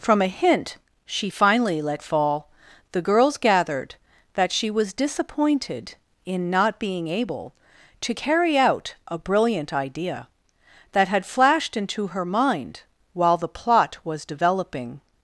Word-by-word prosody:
From 220 -3 +4
a 190 - +3
hint 340 - +1 0.3
she 205 - -3
finally 200 -4 +3
let 150 0 -4
fall, 150 -1 -1 0.4
the 180 -2 -2
girls 235 - +4
gathered 175 - +2 0.4
that 185 -2 +1
she 220 +2 0
was 215 -2 -1
disappointed 295 - -2 0.3
in 180 -1 -4
not 195 +3 +2
being 185 -6 -5
able 220 +10 -5 0.5
to 235 - -2
carry 310 +4 +2
out 255 -4 +2
a 170 - -6
brilliant 195 -2 0
idea 140 +1 -5 0.6
that 195 -1 +4
had 195 -1 0
flashed 270 +2 +3
into 205 0 -4
her 180 0 -5
mind 235 +10 -1 0.3
while 175 -1 +3
the 170 -1 -5
plot 235 +6 +2
was 155 -3 -7
developing. 155 -5 -2
190 Hz, 140 wpm, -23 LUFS, 170-230 Hz, 0.6 s, From